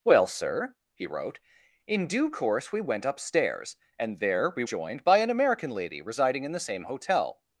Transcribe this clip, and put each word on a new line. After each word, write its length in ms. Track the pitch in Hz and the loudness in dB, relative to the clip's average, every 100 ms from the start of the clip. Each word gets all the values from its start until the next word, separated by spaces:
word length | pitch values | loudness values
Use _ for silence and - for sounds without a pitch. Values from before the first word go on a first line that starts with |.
"Well, 240 | 233 131 92 | 8 8 6
sir," 480 | - 73 117 254 _ _ | -2 -4 -4 -6 _ _
he 140 | _ - | _ -8
wrote, 320 | 73 85 - _ _ _ _ - | -6 -6 -10 _ _ _ _ -4
"in 200 | 214 170 | -2 -2
due 220 | 233 302 | 0 -2
course 420 | - 117 107 - | 0 0 0 -2
we 100 | 208 | -4
went 240 | 165 107 | -2 -2
upstairs, 720 | 127 139 - 165 107 50 - - _ - | -2 -4 0 2 2 -2 -10 -18 _ -6
and 200 | 113 95 | -6 0
there 320 | 101 92 156 | 0 2 0
we 80 | 131 | -2
joined 420 | 120 95 80 127 | -4 -4 -6 0
by 140 | - 202 | 4 6
an 120 | 226 | 4
American 400 | 240 277 233 147 | 0 0 0 -4
lady 300 | 104 87 73 | -4 -6 -8
residing 440 | 82 113 131 135 | -10 0 0 0
in 80 | 139 | -6
the 80 | 170 | -8
same 240 | - 98 | -6 -8
hotel 580 | 87 135 - 175 69 - _ _ | -6 -8 0 0 0 -8 _ _